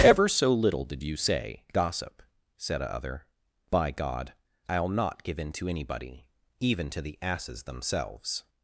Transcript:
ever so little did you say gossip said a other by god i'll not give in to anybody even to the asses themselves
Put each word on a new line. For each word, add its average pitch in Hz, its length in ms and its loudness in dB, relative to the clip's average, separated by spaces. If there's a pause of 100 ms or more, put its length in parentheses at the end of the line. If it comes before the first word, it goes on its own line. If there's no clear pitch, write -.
ever 208 240 10
so 135 240 4
little 104 320 4
did 67 200 -8
you 76 160 -4
say 58 560 -2
gossip - 480 -2 (340)
said 71 260 -4
a 65 100 -4
other 65 340 -8 (440)
by 80 220 2
god 65 400 -4 (380)
i'll 90 180 0
not 101 360 -2
give 80 140 -6
in 76 160 -4
to 90 140 -6
anybody 64 640 -6 (320)
even 87 300 0
to 85 100 -6
the 73 200 -8
asses 87 420 -6
themselves 62 800 -6 (200)